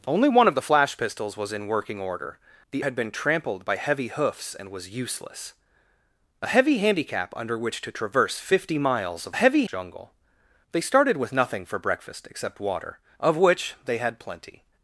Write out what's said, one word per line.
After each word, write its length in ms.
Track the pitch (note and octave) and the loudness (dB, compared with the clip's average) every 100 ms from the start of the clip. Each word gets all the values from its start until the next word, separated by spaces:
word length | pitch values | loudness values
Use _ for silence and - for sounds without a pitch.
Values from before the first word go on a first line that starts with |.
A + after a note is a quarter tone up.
| - | 0
Only 220 | E3 C#4+ | 2 6
one 180 | B3 A3 | 8 6
of 80 | |
the 80 | C3 | 4
flash 340 | - D3+ C#3+ - | 4 4 4 0
pistols 400 | A2+ - G#2 G2+ | -6 -4 -8 -4
was 160 | G2+ | -6
in 140 | G#2 G#2 | -6 -2
working 320 | G#2+ G2+ G2+ | -2 -2 -8
order. 400 | F#2+ F2+ - - _ - _ | -6 -6 -10 -14 _ -20 _
The 140 | C3+ | -4
had 140 | C#3 | -4
been 160 | B2 A2+ | -4 -6
trampled 540 | - C#3+ D#3+ C#3+ F#2+ | -2 0 0 -2 -6
by 100 | E2+ | -4
heavy 320 | G2 - C#3 A#2+ | -2 0 -2 -2
hoofs 480 | - C3+ - - | -2 -2 -2 -12
and 160 | - G2 | -12 -12
was 180 | F#2+ F2+ | -12 -10
useless. 680 | A2 B2 - - - - _ _ _ _ _ _ _ _ _ | -8 -6 -8 -10 -14 -16 _ _ _ _ _ _ _ _ _
A 60 | - | 2
heavy 300 | A#3 C4+ B3+ | 4 4 4
handicap 560 | G#3 F#3 C3 G2+ F2+ | 2 2 -2 -4 -6
under 220 | - A#2 A#2 | -8 -6 -4
which 240 | A2+ - | -4 -6
to 100 | - | -10
traverse 480 | - G#2+ B2+ G#2 - | -6 0 2 2 -2
fifty 400 | - F#3+ - D#3 | 2 0 2 0
miles 480 | C#3 B2 F2+ E2+ - | 2 0 -2 -6 -8
of 80 | |
heavy 300 | - B3 D4 | 2 4 4
jungle. 480 | B3 F#2 F#2 F2+ F2+ _ _ _ _ _ _ | 0 -4 -8 -14 -20 _ _ _ _ _ _
They 100 | E3+ | -4
started 360 | - C4+ C#4+ E3 | 4 4 4 2
with 160 | A2+ | 0
nothing 320 | C3 B2 G#2 | 2 0 -2
for 120 | F2+ G2+ | -6 -4
breakfast 500 | G2+ F2 - - - | -2 -2 -4 -16 -16
except 320 | - G#2 - | -8 -10 -4
water, 400 | G2+ F2 - - _ _ | -4 -4 -6 -14 _ _
of 180 | D#3 D#3+ | 0 4
which 380 | F#3 F3+ - - | 4 4 -2 -10
they 140 | - A#2 | -4 -2
had 200 | A#2 A2+ | -2 -4
plenty. 460 | - F2 - - _ _ | -12 -12 -14 -20 _ _